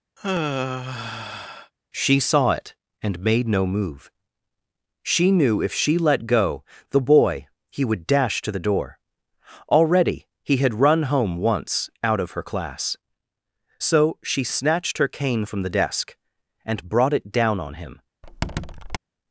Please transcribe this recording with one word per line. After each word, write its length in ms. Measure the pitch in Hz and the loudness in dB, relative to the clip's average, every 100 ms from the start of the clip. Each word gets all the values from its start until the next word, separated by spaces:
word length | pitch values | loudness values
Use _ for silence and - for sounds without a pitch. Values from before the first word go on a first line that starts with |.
| _ _ 202 185 151 135 131 131 127 123 117 113 110 - - - - _ _ | _ _ -4 -2 -2 -2 -4 -6 -8 -10 -10 -12 -12 -14 -16 -18 -20 _ _
She 260 | - - 139 | -6 2 2
saw 320 | - 147 123 | 4 2 4
it, 240 | 85 - _ _ _ | 0 -4 _ _ _
and 200 | 107 87 | -4 0
made 260 | 101 117 117 | 2 2 2
no 180 | 101 | 0
move. 460 | 95 98 95 69 - _ _ _ _ _ _ _ _ _ | 0 0 -2 -6 -18 _ _ _ _ _ _ _ _ _
She 280 | - - 180 | -4 2 4
knew 300 | 190 131 107 | 4 4 2
if 120 | 92 | 0
she 240 | - - 170 | -2 0 2
let 300 | 165 131 113 | 2 0 2
go 380 | 120 90 69 _ - _ | 2 2 -2 _ -20 _
the 120 | 139 | -2
boy 460 | 123 151 107 71 71 _ _ | 6 6 6 0 -10 _ _
he 160 | - | -4
would 200 | 123 104 | -2 -2
dash 360 | 82 139 123 - | 0 0 2 -2
to 100 | - | -6
the 100 | 95 | -4
door. 400 | 98 98 67 - _ _ _ _ - - - | 0 0 -2 -12 _ _ _ _ -20 -20 0
Already 560 | 151 160 185 120 73 _ _ | 2 4 4 2 -2 _ _
he 140 | - 131 | -2 2
had 160 | 131 | 2
run 280 | 107 143 160 | 4 4 4
home 320 | 139 139 104 87 | 2 0 0 0
once 540 | 104 95 - - - _ | 0 0 -2 -6 -8 _
out 180 | 113 107 | -2 0
of 100 | 87 | -2
her 100 | - | -6
class. 540 | - 98 80 67 - - _ _ _ _ _ _ _ _ | -6 -6 -6 -8 -8 -8 _ _ _ _ _ _ _ _
So 380 | - 156 156 - | 0 2 2 -2
she 200 | - - | -6 -4
snatched 560 | 127 - 147 165 - - | -4 -2 0 0 -4 -2
her 100 | 139 | -2
cane 360 | - 139 117 | 0 -2 -2
from 200 | 104 101 | -2 -4
the 80 | 92 | -2
desk, 460 | 98 78 - - - _ _ _ _ | 0 0 -2 -10 -14 _ _ _ _
and 240 | - 110 85 | -6 -6 -2
brought 240 | 110 135 | 2 2
it 200 | 147 104 | 0 -2
down 260 | 120 113 101 | 0 0 0
on 160 | 76 | -6
him. 260 | 71 76 - _ _ - - - - - - - - _ _ _ | -10 -14 -16 _ _ -20 -8 -6 -6 -10 -12 -10 -10 _ _ _